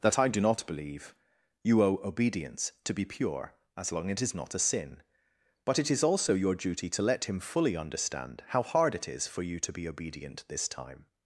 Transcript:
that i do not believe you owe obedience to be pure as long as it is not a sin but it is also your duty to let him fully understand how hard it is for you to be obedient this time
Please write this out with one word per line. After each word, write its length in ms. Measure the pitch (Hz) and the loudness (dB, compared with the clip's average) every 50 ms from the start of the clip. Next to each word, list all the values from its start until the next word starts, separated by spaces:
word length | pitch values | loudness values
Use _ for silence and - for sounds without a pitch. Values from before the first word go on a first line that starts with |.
that 160 | - 110 - | 4 4 4
i 100 | - 131 | 6 4
do 140 | 131 110 104 | 4 4 4
not 240 | 101 110 110 - - | 4 4 4 2 -2
believe 480 | - 82 73 76 73 71 71 - - - _ _ _ _ _ _ _ _ _ _ | -6 -6 -6 -6 -8 -10 -12 -14 -18 -20 _ _ _ _ _ _ _ _ _ _
you 200 | 113 117 110 101 | 6 6 8 8
owe 180 | 95 95 - - | 6 4 2 -2
obedience 680 | 101 80 - 120 120 - 90 76 65 58 - - - _ _ _ | -4 0 2 2 2 2 -2 -6 -6 -6 -6 -8 -8 _ _ _
to 80 | - 101 | -4 -2
be 120 | 101 95 | -2 -2
pure 480 | - - - 135 98 71 67 65 - _ _ _ _ _ | -4 -2 -2 -2 -2 -2 -4 -8 -10 _ _ _ _ _
as 140 | - 92 - | -8 -6 -4
long 160 | 85 82 85 95 | -4 -4 -2 -2
as 40 | 98 | -2
it 80 | 104 127 | -2 -2
is 100 | 117 - | -2 -4
not 220 | 87 67 - - | -6 -8 -6 -4
a 40 | 92 | 0
sin 440 | - - - 110 78 67 67 - _ _ _ _ _ _ _ _ _ _ _ _ _ | 0 0 0 -2 -4 -8 -14 -18 _ _ _ _ _ _ _ _ _ _ _ _ _
but 140 | - 135 | 0 2
it 140 | - 143 - | 2 2 2
is 120 | 143 - - | 2 4 4
also 300 | 156 190 190 - - 104 | 4 4 4 4 2 2
your 220 | 95 95 95 92 | 4 4 2 2
duty 340 | 87 - 95 85 - - 85 | 2 0 -2 -2 -2 -4 -4
to 140 | - - 98 | -2 0 2
let 220 | 117 127 - - | 2 2 0 -2
him 140 | - 98 92 | -4 -4 -4
fully 380 | - - - 170 165 135 90 | -6 -2 0 0 2 2 0
understand 640 | 82 78 78 - - - - - 69 64 62 64 - - | -2 -4 -4 -4 -4 -4 -4 -4 -6 -8 -8 -12 -14 -8
how 160 | - - 127 120 | 0 0 0 0
hard 320 | - - 160 165 151 113 | 2 2 4 4 4 0
it 120 | 85 - | -2 -6
is 200 | - 64 67 - | -8 -6 -6 -6
for 160 | - - - 90 | -6 -4 -4 -4
you 160 | 87 85 85 | -4 -2 -4
to 120 | - - | -4 -4
be 160 | - 87 85 | -4 -6 -6
obedient 560 | 82 76 - 82 80 76 76 71 71 67 - - | -6 -6 -6 -8 -8 -8 -10 -12 -12 -12 -14 -12
this 200 | - 73 69 - | -8 -6 -6 -6
time 380 | - - - 64 64 65 69 71 _ _ _ _ | -6 -6 -8 -10 -12 -14 -18 -20 _ _ _ _